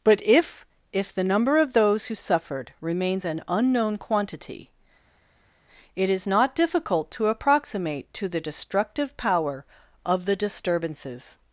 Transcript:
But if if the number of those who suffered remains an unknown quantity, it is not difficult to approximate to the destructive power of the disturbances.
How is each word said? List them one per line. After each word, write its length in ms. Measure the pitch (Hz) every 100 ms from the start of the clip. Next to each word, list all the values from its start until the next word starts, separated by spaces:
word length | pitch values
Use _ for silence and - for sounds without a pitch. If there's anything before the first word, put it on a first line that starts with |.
But 180 | - 208
if 420 | - 269 - - - _ _
if 220 | 190 196
the 100 | -
number 360 | 185 202 240 302
of 140 | 294
those 340 | 240 214 208 -
who 100 | 220
suffered 560 | - 170 - 135 123 _
remains 460 | 160 175 185 190 180
an 180 | 160 -
unknown 480 | 180 254 254 220 208
quantity, 720 | - 208 202 156 - - - _ _ _ _ _ _ _ _ _ _ - _
it 160 | - 190
is 160 | 190 196
not 280 | 196 262
difficult 540 | - 330 349 - 170 -
to 160 | - 214
approximate 880 | 226 - 294 - 202 170 143 -
to 160 | - 190
the 120 | 170
destructive 760 | 156 - - 196 208 - 277 -
power 480 | 233 175 151 135 - - _ _
of 220 | - 185 180
the 80 |
disturbances. 1040 | 196 208 - 190 170 160 151 139 123 - - _